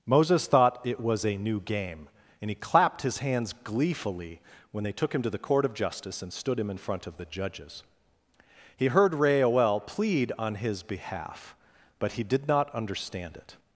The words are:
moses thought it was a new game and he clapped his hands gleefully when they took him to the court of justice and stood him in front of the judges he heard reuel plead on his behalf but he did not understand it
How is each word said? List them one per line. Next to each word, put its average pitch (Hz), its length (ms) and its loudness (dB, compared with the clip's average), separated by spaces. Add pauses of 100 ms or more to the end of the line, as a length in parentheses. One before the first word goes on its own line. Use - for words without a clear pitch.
moses 156 420 4
thought 123 380 6
it 120 160 -4
was 110 240 0
a 104 140 0
new 107 220 -2
game 90 480 -6 (320)
and 107 100 -4
he 104 40 -4
clapped - 480 2
his 131 160 -2
hands 123 340 -2
gleefully 104 880 -4 (300)
when 104 140 -4
they 104 100 -4
took - 220 -2
him 131 80 0
to 113 80 0
the 98 80 -6
court 139 260 2
of 123 80 -2
justice 98 500 -6
and 90 100 -10
stood 123 260 -4
him 104 100 -2
in 98 80 -6
front 98 300 -6
of 87 100 -12
the 90 80 -10
judges 90 580 -10 (920)
he 131 120 2
heard 175 260 6
reuel 127 680 4
plead 185 560 -2
on 110 200 -4
his 101 260 -4
behalf - 720 -10 (440)
but 104 140 -2
he 117 100 -6
did 135 240 0
not 147 280 0
understand 95 600 -6
it - 200 -20 (200)